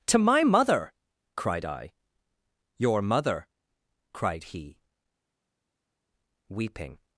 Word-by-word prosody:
"'To 235 - +7
my 245 +8 +5
mother!' 260 -2 +4 0.4
cried - - -3
I. - - -10 0.9
"'Your 115 -4 +1
mother!' 105 +3 -1 0.6
cried 80 -1 -4
he, 75 -5 -15 1.7
weeping. 95 -8 -9
110 Hz, 85 wpm, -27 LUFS, -, 1.7 s, To